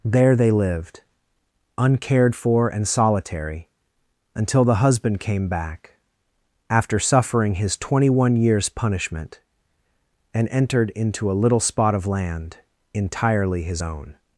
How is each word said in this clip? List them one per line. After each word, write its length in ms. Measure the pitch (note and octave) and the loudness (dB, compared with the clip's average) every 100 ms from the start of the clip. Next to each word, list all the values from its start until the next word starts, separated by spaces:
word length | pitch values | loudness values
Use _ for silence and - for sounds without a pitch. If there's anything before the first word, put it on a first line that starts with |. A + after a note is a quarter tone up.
There 320 | A2 B2 C3 | 0 4 4
they 140 | B2 A#2 | 6 4
lived, 520 | G#2+ G2 E2+ E2+ - _ _ _ _ _ _ _ - | 4 0 -2 -8 -20 _ _ _ _ _ _ _ -2
uncared 580 | C3 C3 - C3 B2 | 0 0 0 2 2
for 340 | A#2 A#2+ A#2 A#2 | 2 0 2 0
and 180 | G#2 G#2+ | -2 -4
solitary, 800 | - A2 G#2 - E2 D#2 D#2 E2 _ _ _ _ _ _ | 0 2 0 -4 -8 -8 -10 -14 _ _ _ _ _ _
until 300 | - G#2+ C3 | -6 0 2
the 100 | B2 | 2
husband 440 | G#2 C3+ B2 A#2 G2+ | 2 2 2 -2 -4
came 280 | - G2+ F#2+ | -4 -4 -2
back, 500 | F2 D#2+ E2 - _ _ _ _ _ _ _ _ | -4 -6 -12 -18 _ _ _ _ _ _ _ _
after 300 | A2+ - G#2+ | 0 0 -2
suffering 560 | - C3+ A#2 A#2+ G#2+ | 2 2 2 0 0
his 220 | F#2 G2+ - | -2 -4 -4
twenty 320 | - C3+ C#3 | -2 2 2
one 260 | B2+ B2 | 2 2
years' 340 | A#2 A2+ G#2+ - | 2 2 2 0
punishment, 720 | - A2+ F#2+ - D#2+ D2+ - _ _ _ _ _ _ _ _ _ | -4 -4 -2 -6 -8 -10 -16 _ _ _ _ _ _ _ _ _
and 140 | A#2 A2+ | -4 -2
entered 400 | C3 C3 B2+ A2 | 0 0 0 -2
into 380 | G#2 A2 G2 G#2 | -2 -4 -2 -2
a 40 | |
little 260 | F#2+ A#2 A#2+ | 0 2 2
spot 340 | - - G#2+ | 0 0 0
of 140 | G#2 F#2+ | 0 -2
land 500 | G2 F2+ E2 E2 - _ _ _ | -4 -4 -6 -10 -16 _ _ _
entirely 680 | G#2+ F#2+ - A#2 G#2+ F#2+ F2+ | -6 -6 -2 0 0 0 -2
his 220 | E2 E2+ | -4 -6
own. 340 | E2+ D#2 D2+ D2 _ | -6 -8 -14 -20 _